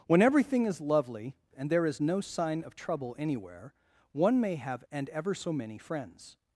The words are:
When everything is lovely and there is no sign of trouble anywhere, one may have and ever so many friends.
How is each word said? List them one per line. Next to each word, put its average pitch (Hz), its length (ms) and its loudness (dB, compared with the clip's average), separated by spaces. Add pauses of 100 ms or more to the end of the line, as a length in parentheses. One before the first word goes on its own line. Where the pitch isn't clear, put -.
When 170 140 8
everything 254 440 4
is 175 160 -2
lovely 135 540 0 (200)
and 139 140 -6
there 170 160 4
is 147 160 -2
no 170 200 2
sign 160 420 -4
of - 120 -16
trouble 135 440 -6
anywhere, 107 540 -6 (380)
one 214 300 4
may 196 140 0
have 127 340 -6
and 143 200 -6
ever 160 240 -4
so 170 180 -6
many 110 260 -4
friends. 127 600 -10 (180)